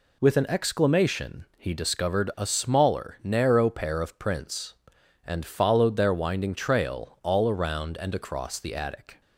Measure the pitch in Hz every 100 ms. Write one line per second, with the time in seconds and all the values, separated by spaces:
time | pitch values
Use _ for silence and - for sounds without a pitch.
0 | _ _ 135 139 135 170 - - 147 170
1 | 185 - 62 - - _ 90 80 80 -
2 | 87 95 95 - 101 - - 135 147 73
3 | - - 98 113 127 117 117 - 80 80
4 | 82 _ 107 82 71 - - _ _ _
5 | _ _ - 87 - - 101 117 117 107
6 | 101 87 82 98 98 90 - 127 69 64
7 | 57 _ 87 95 113 98 80 78 78 82
8 | 95 92 - 69 64 - - 71 73 -
9 | - - _